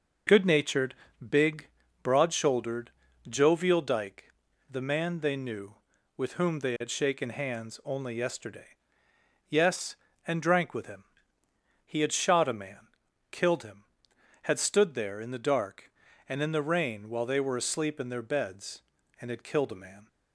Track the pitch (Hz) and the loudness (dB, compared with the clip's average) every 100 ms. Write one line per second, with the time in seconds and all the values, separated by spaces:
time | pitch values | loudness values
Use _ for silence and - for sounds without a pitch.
0 | _ _ - 208 185 151 139 139 131 - | _ _ 6 6 8 2 2 -2 -2 -6
1 | - _ 113 147 156 156 - _ _ _ | -20 _ 0 4 4 0 -18 _ _ _
2 | 127 135 165 - 151 123 117 117 120 _ | 2 4 4 4 2 2 -2 -8 -10 _
3 | _ _ 131 135 143 165 180 170 139 117 | _ _ -10 4 4 6 4 2 2 0
4 | 101 - _ _ _ _ _ 131 135 147 | 0 -10 _ _ _ _ _ -8 -4 -2
5 | 170 170 147 139 127 107 101 - _ _ | -2 -2 -2 -2 -6 -6 -10 -16 _ _
6 | _ - 131 - 175 156 131 120 120 - | _ -6 -6 -2 -2 0 -2 -4 -6 -2
7 | 143 135 123 110 139 117 113 - 147 135 | -2 -2 -6 -4 -6 -6 -8 -12 -8 -6
8 | 131 117 123 - 113 95 - _ _ _ | -6 -4 -4 -4 -12 -14 -20 _ _ _
9 | _ _ _ _ _ 151 175 175 - - | _ _ _ _ _ 4 4 2 -10 -12
10 | _ _ - 165 151 180 165 117 101 98 | _ _ -6 -2 2 2 2 -8 -10 -16
11 | _ _ _ _ _ _ _ _ _ 151 | _ _ _ _ _ _ _ _ _ -2
12 | 151 - - 175 151 110 95 95 _ _ | 0 0 4 4 4 -2 -10 -16 _ _
13 | _ _ _ - 175 170 107 101 _ _ | _ _ _ 0 2 2 -4 -18 _ _
14 | _ _ _ _ - 147 - 202 196 123 | _ _ _ _ -2 0 2 4 2 0
15 | 104 104 113 127 143 135 98 - - _ | -6 -6 -8 -4 0 0 0 -10 -20 _
16 | _ _ - 135 151 156 147 175 143 107 | _ _ -10 -4 -2 -2 0 0 0 -6
17 | 107 117 120 139 135 123 - - 151 151 | -6 -4 0 0 0 -2 -2 -2 -2 -4
18 | 123 123 113 147 104 98 - - _ _ | -6 -6 -4 -4 -4 -8 -16 -16 _ _
19 | _ _ 123 117 - 156 127 98 92 98 | _ _ -10 -10 -2 -2 -2 -6 -16 -20
20 | 107 _ _ | -20 _ _